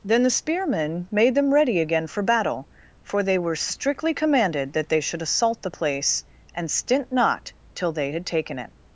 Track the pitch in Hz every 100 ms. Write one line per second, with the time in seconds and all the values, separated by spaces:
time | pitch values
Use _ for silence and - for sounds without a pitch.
0 | 196 233 254 - - 339 381 185 151 170
1 | 175 208 240 254 277 285 285 185 156 160
2 | 160 - 202 233 190 123 - - - -
3 | - 202 196 190 170 160 - - 269 277
4 | 320 - 311 277 190 147 135 156 151 160
5 | 147 165 165 - 226 233 180 - 156 139
6 | - - - - - - 165 - - 262
7 | - 254 196 113 - - - - 175 156
8 | 139 156 180 165 151 135 117 - -